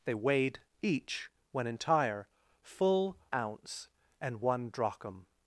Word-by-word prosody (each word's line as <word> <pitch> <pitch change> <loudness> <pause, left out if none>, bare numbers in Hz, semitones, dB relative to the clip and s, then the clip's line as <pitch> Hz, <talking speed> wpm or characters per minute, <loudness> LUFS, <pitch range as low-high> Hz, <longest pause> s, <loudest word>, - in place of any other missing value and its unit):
They 125 - 0
weighed 135 +4 +3 0.2
each, - - -1 0.2
when 125 -3 -1
entire, 115 -4 +2 0.3
full 190 0 +2 0.2
ounce 110 -4 -3 0.3
and 120 -4 -4
one 125 -1 +1
drachm. 95 -4 -4
125 Hz, 110 wpm, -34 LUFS, 110-140 Hz, 0.3 s, weighed